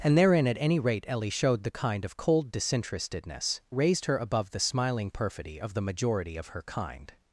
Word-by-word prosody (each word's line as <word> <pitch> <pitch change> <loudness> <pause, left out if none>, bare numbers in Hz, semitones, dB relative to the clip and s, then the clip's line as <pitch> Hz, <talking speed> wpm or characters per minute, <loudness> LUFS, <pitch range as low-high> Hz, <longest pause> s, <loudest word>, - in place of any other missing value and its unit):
And 150 0 +6
therein 175 -6 +7
at 120 - +1
any 160 +3 +3
rate 120 -8 0
Ellie 115 -5 -2
showed 120 0 +2
the 115 - -3
kind 105 -6 -3
of 100 - -8
cold 160 -6 +2
disinterestedness 115 +1 -2
raised 165 +7 +3
her 140 -3 +3
above 110 -5 -2
the 105 - -7
smiling 125 -3 +1
perfidy 75 -4 -6
of 115 -2 -8
the 110 - -1
majority 95 -3 -2
of 80 - -9
her - - -10
kind. - - -9
120 Hz, 195 wpm, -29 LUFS, 100-140 Hz, -, therein